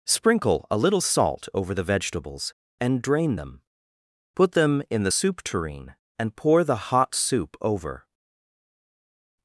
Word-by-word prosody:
Sprinkle 225 -1 +3
a - - +1
little 185 +3 +3
salt - - +1
over 95 0 -3
the 95 -1 -3
vegetables 85 -7 -3 0.3
and 125 +1 0
drain 145 -1 0
them; 65 -5 -13 0.7
put 185 0 +4
them 150 -4 +3
in 110 -3 0
the 95 - 0
soup 190 - +1
tureen 70 -8 -6 0.2
and 115 -1 -4
pour 160 +7 +4
the 140 -9 -2
hot 130 0 +3
soup - - 0
over. 100 -7 -5
115 Hz, 140 wpm, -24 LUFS, -, 0.7 s, put